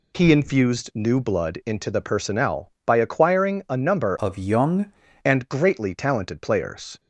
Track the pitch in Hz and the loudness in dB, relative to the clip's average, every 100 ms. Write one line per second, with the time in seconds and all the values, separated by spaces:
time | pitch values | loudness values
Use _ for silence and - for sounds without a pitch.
0 | _ - 170 147 143 135 127 120 - 110 | _ 2 4 4 4 2 2 0 -6 -4
1 | 110 131 120 92 82 87 - 107 - 104 | 0 0 0 -2 -2 -6 -6 -6 -4 -4
2 | - 104 - 104 131 73 - _ - 117 | -2 -2 -2 -2 -2 -4 -10 _ 2 2
3 | 113 - 160 185 196 196 - 131 143 196 | 2 2 4 4 0 -4 -4 -2 0 0
4 | 107 87 101 92 95 113 147 185 202 _ | 0 -2 -4 -4 0 2 2 0 -4 _
5 | _ _ 139 135 123 135 185 170 101 90 | _ _ 0 0 -2 0 0 0 -6 -4
6 | 139 127 90 80 - 104 53 - - - | -2 -2 -4 -10 -2 -2 -2 -12 -18 -20